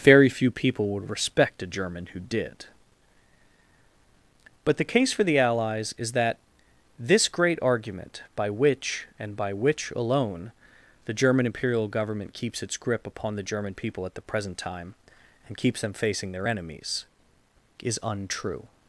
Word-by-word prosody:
Very 140 -1 +12
few 125 0 +2
people 110 -3 0
would 100 -3 -5
respect - - +2
a 95 - -6
German 90 -1 -6
who 95 - -10
did. 90 - -5 2.0
But 150 -2 +4
the 160 - +2
case 250 +7 +4
for 215 - +3
the 160 -7 +4
Allies 110 -4 +2
is 120 0 -4
that 115 -3 +2 0.6
this 190 - +6
great 175 -2 +2
argument 110 -7 -1
by 105 -1 -1
which, 135 +5 +1 0.2
and 105 -1 -9
by 100 -1 -3
which 140 +10 0
alone, 115 -5 -1 0.5
the 115 - -4
German 130 +2 +4
Imperial 120 -2 0
Government 105 -1 -4
keeps 120 -3 -6
its - - -4
grip - - -2
upon 110 -1 -6
the 100 - -6
German 100 0 -5
people 110 -5 -7
at 95 - -11
the 110 - -11
present 100 -5 -5
time, 90 0 -8 0.5
and - - -12
keeps 125 -2 0
them 110 -3 -4
facing 100 -3 -2
their 95 +5 -3
enemies, 90 -10 -4 0.8
is 120 -3 -1
untrue. 100 -4 -5
110 Hz, 155 wpm, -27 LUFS, 100-125 Hz, 2.0 s, Very